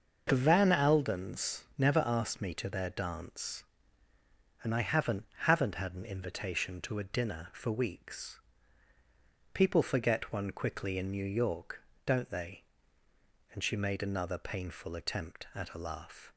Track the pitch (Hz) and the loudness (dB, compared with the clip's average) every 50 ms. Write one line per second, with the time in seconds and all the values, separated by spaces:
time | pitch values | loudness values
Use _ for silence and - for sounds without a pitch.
0 | _ _ _ _ _ - 139 127 127 151 170 196 202 185 180 147 139 147 156 151 | _ _ _ _ _ 2 4 6 8 6 8 8 8 6 6 6 6 6 6 6
1 | 135 117 98 90 92 101 - - - - - - - _ - - 131 139 143 160 | 4 2 -2 -2 -4 -6 -6 -6 -6 -6 -6 -8 -12 _ -2 2 4 6 6 4
2 | - 120 120 117 113 - - - 107 92 82 - - 101 101 98 92 90 - - | 4 4 2 2 0 -2 -4 -4 -4 -4 -4 -4 -6 -4 -2 -2 -4 -4 -4 -4
3 | 95 87 85 82 80 - _ - - - - - - _ _ _ _ _ _ _ | -4 -4 -4 -6 -8 -10 _ -10 -8 -8 -8 -10 -14 _ _ _ _ _ _ _
4 | _ _ _ _ _ _ _ _ _ _ _ _ - 113 113 120 113 - - 160 | _ _ _ _ _ _ _ _ _ _ _ _ -2 0 0 0 0 2 2 2
5 | - - 107 98 - _ _ - - - 165 - 139 107 95 - 98 92 87 92 | 2 2 -2 -2 -4 _ _ -2 4 4 4 4 4 -2 0 -4 -6 -6 -6 -8
6 | 92 98 98 95 92 90 - - - 95 87 - - - 90 90 - - 107 104 | -8 -6 -8 -6 -6 -6 -6 -6 -6 -2 -2 -2 -4 -4 -6 -10 -6 -4 -4 -4
7 | 98 98 - 123 120 110 82 80 85 - - - - 123 107 117 127 98 87 - | -4 -2 -2 -2 0 -2 -4 -8 -10 -14 -16 -6 -4 -4 0 0 -2 -2 -2 -10
8 | _ - - - - - - - _ _ _ _ _ _ _ _ _ _ _ _ | _ -14 -12 -12 -12 -12 -14 -18 _ _ _ _ _ _ _ _ _ _ _ _
9 | _ _ _ _ _ _ _ _ _ _ - - 190 185 - 170 - - - 127 | _ _ _ _ _ _ _ _ _ _ 2 4 4 6 6 2 4 4 0 2
10 | 113 120 113 - - - - 104 98 98 - - - 117 - - - 98 92 92 | 4 2 2 2 0 -4 -4 -2 -2 -2 -4 -2 -4 -4 -2 -2 -4 -2 -2 0
11 | 92 95 98 98 98 98 98 113 120 104 85 85 - - - - _ - _ _ | -2 -2 -2 -2 -2 -2 0 0 2 0 0 -4 -6 -14 -16 -16 _ -20 _ _
12 | _ - 135 127 123 - - 90 87 87 95 - _ _ _ _ _ _ _ _ | _ 0 0 0 0 -4 -6 -6 -6 -6 -12 -18 _ _ _ _ _ _ _ _
13 | _ _ _ _ _ _ _ _ _ _ - 98 - - - 101 101 101 101 98 | _ _ _ _ _ _ _ _ _ _ -8 -6 -4 -2 -2 0 0 0 0 -2
14 | 101 98 98 95 90 90 92 - - - - 95 90 90 - - - 87 85 85 | -2 0 0 0 0 -2 -4 -6 -4 -6 -6 -4 -6 -6 -8 -8 -8 -6 -6 -4
15 | - - - 101 82 85 - - - - - 101 90 - - 85 85 82 78 78 | -6 -4 -4 -4 -6 -6 -10 -14 -16 -12 -8 -8 -8 -6 -6 -8 -6 -6 -6 -8
16 | 82 - - - - - _ | -10 -14 -18 -20 -20 -20 _